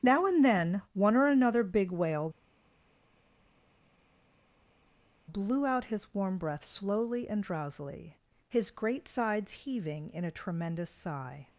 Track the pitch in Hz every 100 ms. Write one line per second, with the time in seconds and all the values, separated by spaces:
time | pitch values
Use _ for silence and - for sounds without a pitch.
0 | 254 285 381 349 269 190 170 190 - 190
1 | 202 240 285 277 247 233 208 208 185 175
2 | 165 156 160 - _ _ _ _ _ _
3 | _ _ _ _ _ _ _ _ _ _
4 | _ _ _ _ _ _ _ _ _ _
5 | _ _ - 196 196 269 277 254 - 214
6 | - 202 190 185 165 147 - - 196 208
7 | 233 240 - 214 196 165 147 - 143 135
8 | 165 - _ _ _ 240 202 - 220 262
9 | - - 226 214 202 - 277 247 156 151
10 | 151 - 175 - - 170 165 165 170 -
11 | 180 143 131 139 131